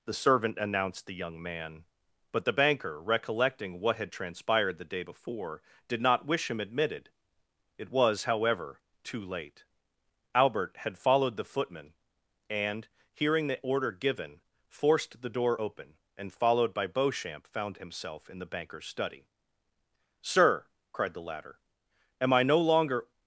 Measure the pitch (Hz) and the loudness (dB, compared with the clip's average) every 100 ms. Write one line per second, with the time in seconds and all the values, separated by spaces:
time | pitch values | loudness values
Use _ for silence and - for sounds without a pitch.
0 | - 104 139 127 110 - 107 98 95 - | -6 2 4 4 2 -2 -2 0 -2 -4
1 | - 90 85 82 85 85 80 80 - _ | -12 -8 -8 -6 -8 -8 -10 -12 -20 _
2 | _ _ _ 113 120 110 147 147 87 76 | _ _ _ -2 0 2 2 2 -4 -8
3 | 87 113 - 110 131 - 101 87 110 113 | -2 -2 0 0 0 -2 -10 -2 -2 -2
4 | 98 - 90 85 - 110 98 85 85 92 | -6 -6 -8 -6 0 2 2 -2 -8 -8
5 | 87 - - 117 87 78 _ - - 117 | -8 -12 -10 -8 -8 -10 _ -20 -8 0
6 | 127 123 139 165 - 113 98 123 151 76 | 4 2 2 -4 -2 -6 -4 -2 -2 -4
7 | - _ _ _ _ _ _ - 101 123 | -14 _ _ _ _ _ _ -14 -4 4
8 | 120 104 - 110 117 104 73 69 _ _ | 4 4 -2 0 2 0 -4 -14 _ _
9 | - 120 92 90 73 - _ _ _ _ | -12 -10 -6 -8 -8 -18 _ _ _ _
10 | _ _ _ 123 135 107 90 - 110 92 | _ _ _ 4 4 4 -4 -6 -8 0
11 | 131 135 131 107 104 135 - 85 73 _ | 4 4 4 -2 -6 -4 -4 -6 -18 _
12 | _ _ _ _ _ 107 104 107 - _ | _ _ _ _ _ -2 -2 -4 -10 _
13 | _ - 147 160 147 131 131 135 127 90 | _ -2 0 2 0 -2 -2 0 -2 0
14 | 135 131 76 73 _ _ _ - 147 156 | -2 -2 -8 -12 _ _ _ 0 4 4
15 | - 120 123 113 120 113 107 - 69 _ | 0 -10 -6 0 0 0 -2 -6 -18 _
16 | _ - 98 - 117 120 113 - 98 127 | _ -12 -12 0 2 4 2 0 -2 0
17 | 139 - 87 76 _ 110 104 95 90 - | 0 -2 -8 -12 _ -6 -6 -8 -12 -10
18 | 90 78 - 95 87 90 80 78 - - | -10 -12 -14 -12 -8 -8 -10 -14 -12 -6
19 | 98 69 _ _ _ _ _ _ _ _ | -6 -8 _ _ _ _ _ _ _ _
20 | _ _ - 185 165 85 - _ _ - | _ _ 0 6 6 4 -6 _ _ -4
21 | 98 87 85 76 73 - _ _ _ _ | -4 -4 -10 -10 -12 -20 _ _ _ _
22 | _ _ 127 127 131 160 160 160 156 123 | _ _ 4 4 6 4 6 4 2 -2
23 | - _ | -6 _